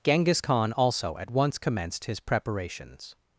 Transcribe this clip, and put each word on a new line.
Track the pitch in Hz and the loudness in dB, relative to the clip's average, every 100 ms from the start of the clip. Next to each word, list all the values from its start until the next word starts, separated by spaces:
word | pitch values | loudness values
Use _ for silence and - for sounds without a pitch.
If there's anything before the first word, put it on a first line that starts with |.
Genghis | - 156 175 170 | 4 4 4 2
Khan | - 123 110 | 2 2 2
also | 117 127 - 87 78 | 4 2 2 -4 -6
at | 92 | -2
once | 123 143 - | 0 0 0
commenced | 156 107 85 - - | -2 -2 -4 -6 -8
his | 107 | -8
preparations. | - 113 - 101 90 - - - - - _ | -2 -2 0 -4 -6 -10 -14 -18 -20 -20 _